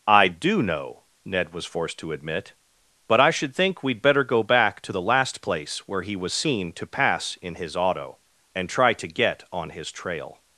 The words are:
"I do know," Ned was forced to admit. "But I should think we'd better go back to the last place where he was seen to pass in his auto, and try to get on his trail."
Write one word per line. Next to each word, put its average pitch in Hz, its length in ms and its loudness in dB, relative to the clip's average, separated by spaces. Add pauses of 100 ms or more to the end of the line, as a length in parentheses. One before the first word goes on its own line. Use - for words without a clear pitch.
"I 104 200 8
do 180 340 0
know," 76 420 -4 (220)
Ned 90 280 -2
was 85 120 -8
forced 82 340 -6
to 82 120 -8
admit. 78 420 -8 (540)
"But 113 120 6
I 143 100 6
should 156 260 -4
think 185 280 -2
we'd 127 180 -2
better 139 220 4
go 120 200 2
back 110 380 2
to - 120 -10
the 95 100 -4
last 127 400 0
place 80 380 -4 (100)
where 95 140 -4
he 101 120 -6
was 90 180 -4
seen 101 400 -2
to - 140 -10
pass 107 540 -2
in 85 160 -10
his 80 180 -10
auto, 87 440 -2 (360)
and 92 140 -4
try 123 240 4
to 98 140 -6
get 87 440 -2
on 82 200 -8
his 80 200 -12
trail." 78 480 -10 (200)